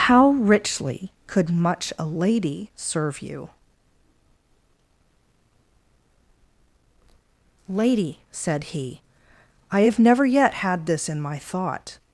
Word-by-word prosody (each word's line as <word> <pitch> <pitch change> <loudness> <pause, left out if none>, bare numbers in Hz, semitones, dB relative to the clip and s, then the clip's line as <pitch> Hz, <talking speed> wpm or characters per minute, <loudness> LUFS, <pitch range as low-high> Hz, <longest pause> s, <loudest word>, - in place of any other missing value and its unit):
How 255 +3 +8
richly 210 - +1 0.2
could 180 -3 0
much 170 +1 -1
a 160 - -4
lady 175 +2 -2
serve 150 -5 -4
you!" - - -13 4.2
"Lady," 205 - -1
said 150 -4 -4
he, 140 -6 -10 0.7
"I 200 +1 +2
have 230 +1 +4
never 245 +4 +7
yet 260 -1 +4
had 180 -4 -3
this 165 -1 -2
in 150 -1 -5
my 145 0 -7
thought." 185 +6 -7
185 Hz, 100 wpm, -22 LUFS, 160-220 Hz, 4.2 s, How